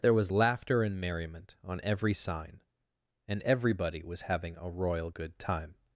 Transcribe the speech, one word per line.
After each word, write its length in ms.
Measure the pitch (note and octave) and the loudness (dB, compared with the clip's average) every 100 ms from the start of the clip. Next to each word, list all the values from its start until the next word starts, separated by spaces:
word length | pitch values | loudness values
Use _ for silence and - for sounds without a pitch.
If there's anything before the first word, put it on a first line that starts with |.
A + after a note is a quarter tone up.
There 140 | A#2+ | 6
was 160 | A2+ G2 | 4 4
laughter 520 | G2 A#2 B2 - A#2+ | 4 4 2 0 2
and 200 | A2 F#2+ | 2 0
merriment 560 | F2+ E2+ E2 E2 F#2+ - | -2 -2 -6 -10 -16 -14
on 200 | F#2 F2+ | -6 -4
every 300 | G2+ G2+ G#2+ | -2 2 2
sign, 500 | G2+ - D#2+ D#2+ F2+ _ _ _ _ _ _ - | 0 -2 -6 -8 -16 _ _ _ _ _ _ -6
and 160 | G#2 | -2
everybody 580 | A#2+ B2+ A#2 G2 E2+ E2 | 2 4 4 2 -2 -4
was 200 | D#2+ F2 | -8 -10
having 340 | - F2 E2+ | -2 -2 -2
a 140 | E2 F2+ | -8 -10
royal 420 | F2 F#2 E2+ E2 | -2 0 0 -2
good 300 | E2 D#2+ - | -8 -10 -8
time. 380 | - E2+ D#2+ - _ | -4 -4 -4 -18 _